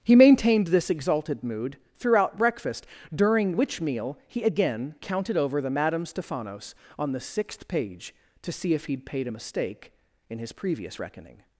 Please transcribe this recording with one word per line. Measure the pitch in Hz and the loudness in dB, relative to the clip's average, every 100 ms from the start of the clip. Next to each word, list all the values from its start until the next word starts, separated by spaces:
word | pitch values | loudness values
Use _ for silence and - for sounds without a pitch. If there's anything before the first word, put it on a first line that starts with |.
He | - | 8
maintained | 240 269 269 226 220 170 | 10 10 10 6 2 4
this | 175 - | 0 2
exalted | 160 139 151 151 123 | -4 0 -2 -2 -6
mood | 120 110 127 143 _ _ | -6 -4 -6 -8 _ _
throughout | 240 220 190 196 | 2 2 2 0
breakfast | 233 226 139 113 - - - | -2 0 -8 -8 -14 -20 -12
during | 151 202 220 196 170 | 0 2 4 0 0
which | - - | -2 -2
meal | 160 117 120 147 _ | -4 -2 -6 -10 _
he | 240 | -2
again | 220 165 160 113 139 156 | 0 2 0 -2 -8 -10
counted | - 190 196 | -8 -6 -2
over | 180 143 143 | -2 0 -2
the | 135 | -2
"Madame | 139 156 165 | -2 -2 -2
Stephanos" | 170 - - 139 107 104 - - - - | -6 -10 -8 -8 -8 -12 -16 -20 -20 -8
on | 147 | -6
the | 131 | -6
sixth | - - 208 - - | -6 -6 -6 -10 -6
page | 170 107 87 - _ _ _ | -4 -4 -10 -18 _ _ _
to | - | -10
see | - 180 | -6 -2
if | 156 | -2
he'd | - 135 | -2 -8
paid | - 135 120 | -6 -6 -6
a | |
mistake | 110 - 151 110 107 - _ _ _ _ | -8 -8 -6 -6 -8 -20 _ _ _ _
in | 113 | -12
his | 117 | -12
previous | - 190 135 87 - | -8 -6 -6 -8 -10
reckoning. | 87 - 80 58 _ | -12 -12 -20 -20 _